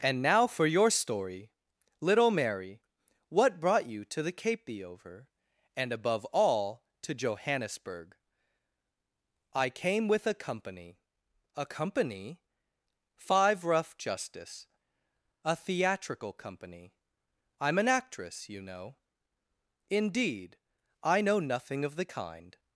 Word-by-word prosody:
And 130 -1 +2
now 215 - +6
for 225 -10 +1
your 190 +9 +6
story, 100 - -1 0.5
little 220 +8 +6
Mary. 105 - -2 0.5
What - - +4
brought - - +3
you 110 -3 -10
to 155 - -5
the 170 - -2
Cape; 225 +4 -3
the 105 -4 -10
over 90 0 -17 0.5
and, 130 -2 -1
above 115 -1 -2
all, 105 +3 +2 0.2
to 155 - -5
Johannesburg?"" 110 - -5 1.4
I 130 -1 +2
came 190 - 0
with 215 0 +2
a 220 - +2
company."" 95 - -11 0.6
A 145 -1 -5
company?" 150 - -4 0.7
Five 195 0 +3
Rough 165 -1 +1
Justice. - - -8 0.8
"A 160 +1 +2
theatrical 185 +3 -2
company. 90 -3 -16 0.6
I'm 145 +5 +1
an 205 +4 +4
actress, 255 - -1
you 100 -2 -12
know."" 95 -1 -14 0.9
Indeed, 205 - -1 0.5
I 175 +5 +4
know 205 0 +3
nothing 135 -1 -3
of 145 0 -6
the 185 +2 -3
kind. 85 - -11
140 Hz, 120 wpm, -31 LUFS, -, 1.4 s, now